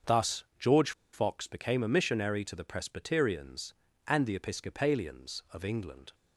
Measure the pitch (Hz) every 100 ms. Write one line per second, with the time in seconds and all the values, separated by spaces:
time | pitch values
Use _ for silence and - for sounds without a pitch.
0 | - 117 - - - _ 120 147 147 -
1 | _ - 104 - - - - 127 110 160
2 | - 113 104 104 101 80 - 107 - -
3 | - 160 131 85 67 65 - _ _ _
4 | - 151 123 95 - 101 95 - 147 135
5 | 80 64 65 - _ 85 98 113 87 65
6 | 67 _ _